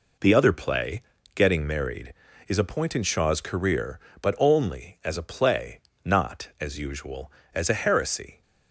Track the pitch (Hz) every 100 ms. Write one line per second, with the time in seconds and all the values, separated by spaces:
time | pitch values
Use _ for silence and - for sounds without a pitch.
0 | _ _ 98 110 139 - - 65 60 110
1 | _ _ _ - 98 85 73 76 65 50
2 | - - _ - - 101 101 - 160 131
3 | 98 - 78 78 - 92 95 73 58 -
4 | - - 101 - 143 156 110 64 87 _
5 | - 87 82 - 127 67 60 - _ _
6 | 85 98 64 - - _ 76 71 71 69
7 | 71 65 69 _ _ - 87 107 208 190
8 | - - - - _ _ _